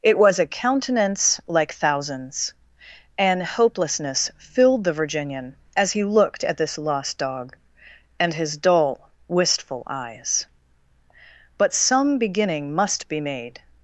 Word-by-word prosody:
It 445 Hz, -2 st, +5 dB
was 195 Hz, -3 st, +6 dB
a -, -, +2 dB
countenance 245 Hz, -6 st, +2 dB
like 165 Hz, -1 st, 0 dB
thousands; 140 Hz, -4 st, -3 dB, 0.6 s
and 185 Hz, -2 st, +3 dB
hopelessness 170 Hz, -, 0 dB
filled 255 Hz, -2 st, +3 dB
the 175 Hz, -4 st, -1 dB
Virginian 145 Hz, -4 st, -5 dB, 0.2 s
as 200 Hz, -2 st, +3 dB
he 210 Hz, 0 st, -1 dB
looked 205 Hz, 0 st, +2 dB
at -, -, -2 dB
this 160 Hz, 0 st, -3 dB
lost 145 Hz, -2 st, -3 dB
dog, 130 Hz, -2 st, -7 dB, 0.6 s
and 170 Hz, -1 st, +1 dB
his 155 Hz, -1 st, -4 dB
dull, 155 Hz, -4 st, +2 dB, 0.2 s
wistful 170 Hz, -7 st, +1 dB
eyes. 120 Hz, -5 st, -3 dB, 1.1 s
But -, -, +2 dB
some 275 Hz, +2 st, +4 dB
beginning 185 Hz, -, -2 dB
must 200 Hz, +3 st, 0 dB
be 155 Hz, -1 st, -4 dB
made. 130 Hz, -, -8 dB
165 Hz, 125 wpm, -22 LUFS, 145-205 Hz, 1.1 s, was